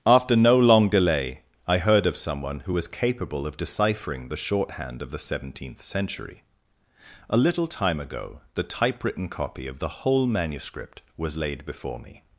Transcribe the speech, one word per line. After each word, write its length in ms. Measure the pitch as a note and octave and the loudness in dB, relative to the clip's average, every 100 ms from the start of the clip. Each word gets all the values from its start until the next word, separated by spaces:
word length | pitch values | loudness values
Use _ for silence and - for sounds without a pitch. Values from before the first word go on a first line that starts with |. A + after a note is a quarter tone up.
After 300 | A2 B2 - | 6 6 6
no 220 | A#2 A#2 B2+ | 6 6 6
long 320 | A#2+ A2 G#2 | 8 8 6
delay 520 | G2+ F2+ D2+ C2 B1+ _ _ - | 4 4 2 -2 -10 _ _ -2
I 100 | F2+ | 0
heard 300 | G2 G#2+ F2 | 4 4 4
of 100 | D#2 | -2
someone 440 | - C#2+ C#2 C#2+ | -6 -6 -6 -6
who 120 | F#2 | -2
was 160 | F2 - | -2 -4
capable 580 | - B2 B2 E2+ C#2+ D2 | -2 -2 -2 -6 -4 -6
of 120 | D2 | -6
deciphering 720 | E2+ - G#2+ G#2 - C2+ B1+ | -6 0 0 0 -6 -10 -8
the 60 | D2+ | -8
shorthand 640 | - G2+ F#2+ - C2+ B1 | -2 -2 -2 -6 -10 -8
of 80 | C2 | -8
the 80 | D2+ | -6
seventeenth 640 | - D2 C2+ - C2+ A#1+ | -4 -4 -8 -10 -12 -10
century, 640 | - G2 G2 - - - _ _ _ _ _ _ - - - | -6 -4 -4 -6 -12 -16 _ _ _ _ _ _ -20 -20 0
a 80 | A2+ | 2
little 320 | D3+ E3+ E3 | 4 2 -4
time 320 | - F#2+ D2+ | 0 0 0
ago 400 | C#2+ B1 G1+ G1+ _ | -6 -8 -10 -14 _
the 100 | - | -6
typewritten 640 | F2+ - B2 B2 A#2 - F#2 | -6 0 0 0 -4 -4 -8
copy 400 | - C#2 - C2 | -4 -6 -6 -10
of 120 | C2+ | -6
the 100 | D#2+ | -6
whole 360 | - C3+ C3+ B2+ | -4 0 2 2
manuscript 760 | G#2 E2 C#2+ - - - - _ - | 0 -2 -4 -10 -12 -14 -18 _ -6
was 180 | D#2+ D#2 | -6 -2
laid 300 | D2+ C#2 D2 | -4 -4 -10
before 340 | D2 C2+ A#1+ | -8 -8 -8
me. 220 | G#1+ G1+ _ | -14 -20 _